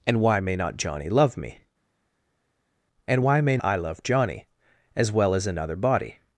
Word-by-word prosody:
And 115 -1 +3
why 110 -2 +4
may 95 -1 -3
not 95 - -4
Johnny 75 +1 -5
love 140 +2 +4
me? - - -11 1.5
And 130 0 +2
why 140 +3 +4
may 135 -3 +2
I 100 -1 0
love 80 -2 -7
Johnny - - 0 0.5
As 115 -3 +1
well 100 -3 +3
as 95 +2 -1
another 80 -3 -5
body? 125 +4 -1
105 Hz, 170 wpm, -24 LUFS, 95-125 Hz, 1.5 s, why